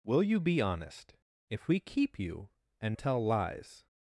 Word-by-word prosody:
"Will 130 +11 +4
you 215 +1 +3
be 170 -2 +3
honest, 90 - -3 0.4
if 110 - -7
we 170 +4 +5
keep 280 +9 -1
you, 95 +2 -7 0.3
and 110 0 -2
tell 130 -2 +1
lies?" 110 -4 -1
115 Hz, 165 wpm, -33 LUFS, -, 0.4 s, we